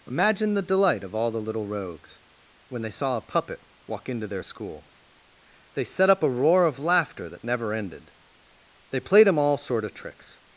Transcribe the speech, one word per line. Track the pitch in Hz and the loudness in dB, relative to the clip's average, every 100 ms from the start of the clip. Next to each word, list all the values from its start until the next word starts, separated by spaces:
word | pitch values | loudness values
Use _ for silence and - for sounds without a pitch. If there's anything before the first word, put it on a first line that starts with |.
| - | -6
Imagine | 135 208 214 214 | 0 0 2 0
the | 202 | 0
delight | 175 190 196 110 | 0 2 2 2
of | 92 | -2
all | 107 117 | -2 0
the | 110 | -2
little | 107 110 104 | -4 -4 -4
rogues, | 104 95 80 - - _ - _ _ _ | -4 -6 -10 -16 -20 _ -20 _ _ _
when | 123 | -6
they | 113 | -6
saw | - 139 120 | -4 -2 -2
a | |
puppet | - 170 - 87 - _ | -2 -2 -2 -12 -14 _
walk | - 107 - | -10 -8 -6
into | 120 107 | -6 -4
their | 98 | -6
school! | 87 - 101 78 - - - - _ _ _ - - | -8 -10 -10 -10 -16 -20 -20 -20 _ _ _ -20 -10
They | - | -6
set | 120 - 190 | -4 2 4
up | 190 | 4
a | 147 | 2
roar | 123 143 185 170 | 2 4 4 4
of | 135 | 0
laughter | 156 180 156 - 87 | 0 0 0 -8 -12
that | 80 | -8
never | 117 120 113 | -4 -2 -2
ended. | 110 98 73 - - - _ _ _ _ - _ | -4 -6 -10 -18 -20 -20 _ _ _ _ -20 _
They | 131 | -8
played | - 202 208 | 4 6 6
him | 156 | 6
all | 147 139 | 2 2
sort | - 117 | 0 -2
of | 104 | -2
tricks. | - 82 - - - - | -8 -16 -16 -20 -20 -20